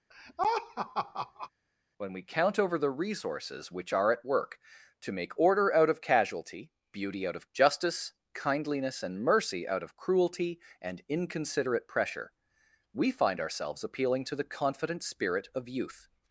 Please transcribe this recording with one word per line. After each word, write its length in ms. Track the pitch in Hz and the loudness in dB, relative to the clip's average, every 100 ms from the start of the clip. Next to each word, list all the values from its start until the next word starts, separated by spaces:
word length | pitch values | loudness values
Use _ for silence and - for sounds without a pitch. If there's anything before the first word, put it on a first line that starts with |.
| _ - - - 403 453 - - - 214 - - - - - _ _ _ _ _ | _ -20 -16 0 0 0 -4 -8 -6 -4 -6 -8 -10 -10 -16 _ _ _ _ _
When 140 | 98 | -8
we 120 | 95 | -8
count 360 | 92 160 180 208 | -4 2 2 4
over 180 | 190 165 | 2 2
the 120 | 143 | 0
resources 840 | 131 202 202 92 73 - 67 - | 0 -4 -4 -4 -6 -8 -12 -8
which 220 | 87 90 | -8 0
are 180 | 95 104 | 2 4
at 140 | 117 123 | 2 2
work 340 | 131 - - - - - _ | 0 0 -14 -20 -20 -20 _
"to 140 | - | -8
make 240 | 95 87 - | -6 -6 2
order 340 | 170 196 196 | 4 6 4
out 160 | 160 156 | 4 4
of 120 | 156 | 2
casualty, 720 | - 123 101 87 - 87 139 _ _ | 4 4 4 -4 -8 -14 -16 _ _
beauty 340 | 101 98 95 92 | -6 -6 -2 -4
out 120 | 82 | -4
of 100 | - | -10
justice, 600 | - 139 - 175 165 - _ _ | 6 6 6 -2 -2 -10 _ _
kindliness 680 | - 147 143 147 143 131 - | -4 -2 -2 -2 -2 -2 -4
and 180 | 92 92 | -6 -2
mercy 460 | 127 214 - 92 90 | 2 2 2 -4 -2
out 160 | 95 | -4
of 120 | - - | -4 -8
cruelty 640 | - 185 175 175 175 170 - - | 2 4 4 0 -6 -6 -18 -12
and 220 | 180 185 - | -10 -10 -4
inconsiderate 800 | 156 175 165 147 - 127 117 - | -2 -2 -4 -2 -2 0 0 0
pressure," 440 | 120 101 - - _ _ _ _ _ _ | 0 0 -4 -12 _ _ _ _ _ _
we 200 | 107 233 | -2 -2
find 280 | 247 110 90 | 2 2 2
ourselves 440 | 78 - 76 - | -4 -4 -6 -6
appealing 400 | 110 - 127 131 | -8 -2 0 0
to 100 | 131 | -2
the 160 | 139 139 | -6 -6
confident 540 | - 139 139 156 170 | -2 -2 0 -6 -4
spirit 460 | - - 98 92 - | -6 -2 0 0 -2
of 140 | 131 120 | -8 -6
youth. 400 | 127 92 - - _ _ | -4 -4 -8 -20 _ _